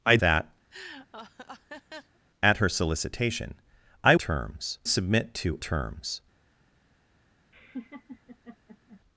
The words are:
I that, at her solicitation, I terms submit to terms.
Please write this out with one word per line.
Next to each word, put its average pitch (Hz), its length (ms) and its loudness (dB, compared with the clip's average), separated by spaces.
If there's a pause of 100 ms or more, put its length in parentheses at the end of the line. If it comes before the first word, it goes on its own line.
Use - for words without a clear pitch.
I 117 120 8
that, 85 360 4 (1900)
at - 160 4
her 95 100 4
solicitation, - 840 -2 (500)
I 143 100 8
terms - 720 -2
submit 101 480 0
to - 240 -2
terms. - 640 -6 (3000)